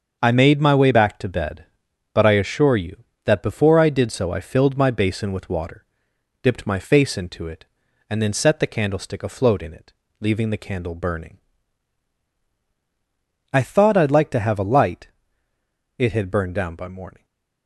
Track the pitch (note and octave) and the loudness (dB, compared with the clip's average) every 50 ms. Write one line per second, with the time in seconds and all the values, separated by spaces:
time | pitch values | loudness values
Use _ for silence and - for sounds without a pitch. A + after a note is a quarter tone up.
0 | _ _ _ _ - A#2+ A#2+ B2 C3 C#3+ D3 C#3+ D3+ D3 C#3+ C3+ C3+ C3+ A#2+ A2+ | _ _ _ _ 0 2 4 4 4 4 4 4 2 2 4 4 4 4 4 4
1 | G#2+ G2+ - _ - F#2+ F2+ F2+ D#2 D2 - - - _ _ _ _ _ _ _ | 2 2 0 _ -12 -6 -4 -4 -6 -6 -8 -14 -20 _ _ _ _ _ _ _
2 | _ _ _ A2 G#2 G#2+ G#2 G2+ F#2+ - - - D3 C#3 B2+ G#2 E2+ D#2+ - _ | _ _ _ 2 4 4 4 2 0 -2 -2 0 2 2 2 0 -2 -6 -12 _
3 | _ _ _ _ _ - G#2+ - - G#2+ - - D3 D#3 D#3+ E3 D#3+ D#3 C3+ C3+ | _ _ _ _ _ 0 0 0 0 -8 -2 2 4 4 6 6 4 2 2 0
4 | B2+ A2 - - G2+ E2+ F2+ F#2 - - - C3 C3+ C#3 C3 C3+ C3+ C3 A#2+ G#2 | -2 -2 -2 -6 -6 -4 -4 -8 -10 -2 0 2 2 2 2 0 -2 -2 0 0
5 | G2+ F#2 F#2 - - G2+ F#2+ F#2 - - F2+ D#2+ D#2+ E2 - - _ _ _ _ | -2 -2 -2 -4 -8 -6 -6 -8 -6 -6 -6 -6 -6 -8 -14 -20 _ _ _ _
6 | _ _ _ _ _ _ _ _ - B2+ A#2+ - - G#2 G2 F#2+ - - D3 D3 | _ _ _ _ _ _ _ _ -2 -2 -2 0 -6 -6 -6 -6 0 2 2 2
7 | C#3 - - G2+ F#2 F2 - - E2+ E2 D#2+ _ - _ _ _ _ _ _ _ | 2 2 -4 -10 -10 -12 -12 -12 -12 -12 -12 _ -20 _ _ _ _ _ _ _
8 | _ _ G#2+ G#2+ G#2+ G#2 G2+ - - D3+ D#3+ _ - - - A#2 G#2 G2+ F#2+ F2+ | _ _ -4 -2 -2 -2 -4 0 0 0 0 _ -4 -6 -4 -4 -4 -4 -4 -8
9 | - _ - F#2+ - G2 - - C3 A#2+ G#2 F2+ E2 D#2+ D#2+ - _ _ _ _ | -10 _ -12 -10 -10 -12 -6 0 0 0 0 0 -6 -14 -16 -20 _ _ _ _
10 | _ _ _ _ G#2+ G#2+ A2 G2+ A2+ A2 G#2+ - - - G2+ F2+ F2 F2+ E2+ E2+ | _ _ _ _ -4 -4 -2 -2 -2 -4 -4 -8 -8 -10 -10 -8 -8 -10 -10 -6
11 | F#2 F2+ E2+ D#2+ D#2+ - - _ _ _ _ _ _ _ _ _ _ _ _ _ | -6 -6 -6 -6 -10 -16 -20 _ _ _ _ _ _ _ _ _ _ _ _ _
12 | _ _ _ _ _ _ _ _ _ _ _ _ _ _ _ _ _ _ _ _ | _ _ _ _ _ _ _ _ _ _ _ _ _ _ _ _ _ _ _ _
13 | _ _ _ _ _ _ _ _ _ _ - C3+ B2 - - G3+ G3+ G#3+ G#3+ G3 | _ _ _ _ _ _ _ _ _ _ -2 -2 -2 2 2 2 4 4 4 2
14 | D#3 C3+ C#3 D3+ D3+ - - B2 G2+ A2+ G#2+ G2 G2 G2 B2+ C#3+ A#2+ F#2 E2+ _ | 2 4 4 2 2 2 -4 -2 -2 -2 -2 -2 -2 2 2 2 2 2 -4 _
15 | - _ _ _ _ _ _ _ _ _ _ _ _ _ _ _ _ _ _ - | -18 _ _ _ _ _ _ _ _ _ _ _ _ _ _ _ _ _ _ -4
16 | B2+ A#2 F2+ A2 G2 F#2 G2 G#2 F#2+ F2+ F2 G2+ F#2 E2+ E2 - F2+ F#2 F#2 F#2 | -4 -2 -2 -4 -4 -2 -4 -4 -4 -4 -6 -6 -6 -6 -10 -12 -14 -14 -14 -16
17 | F#2 - _ _ _ _ _ _ _ _ _ _ _ | -16 -18 _ _ _ _ _ _ _ _ _ _ _